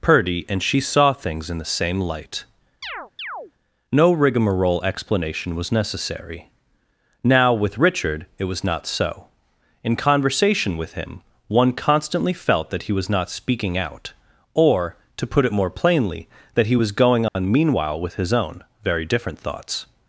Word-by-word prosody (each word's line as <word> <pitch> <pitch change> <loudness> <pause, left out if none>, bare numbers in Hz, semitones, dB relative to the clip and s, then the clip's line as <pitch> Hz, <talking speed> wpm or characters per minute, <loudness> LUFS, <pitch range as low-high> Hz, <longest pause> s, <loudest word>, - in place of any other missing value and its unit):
Purdy 90 -1 +3
and 95 -2 -2
she 135 +9 +2
saw 140 +1 +4
things 80 -8 -7
in 85 -1 -5
the 80 - -5
same 90 +3 -1
light; 80 -5 -6 1.5
no 160 +7 +6
rigmarole 100 - +2
explanation 90 -3 -3
was 85 +6 -5
necessary. 110 -3 -4 0.7
Now 125 -1 +6
with 105 0 -2
Richard, 115 - +1
it 95 - -4
was 90 -1 -4
not - - -2
so. - - -3 0.5
In 115 0 0
conversation 145 - +2
with 80 0 -7
him, - - -10 0.3
one 125 +3 +4
constantly 150 +6 +1
felt 80 - 0
that 95 -3 -5
he 105 - -4
was 95 -1 -2
not 95 -3 -1
speaking 105 -8 -3
out, 75 -9 -7 0.4
or, 120 - +3 0.2
to - - -4
put 140 -3 +2
it 115 - -3
more 95 -3 0
plainly, 110 - 0 0.2
that 115 -3 +3
he 125 +2 +3
was 115 -4 +2
going 125 +1 +4
on 95 -1 -1
meanwhile 120 - +2
with 90 -1 -6
his 95 +3 -2
own, 120 -5 -1 0.2
very 80 -1 -1
different 80 - -3
thoughts. - - -6
105 Hz, 155 wpm, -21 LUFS, 90-130 Hz, 1.5 s, no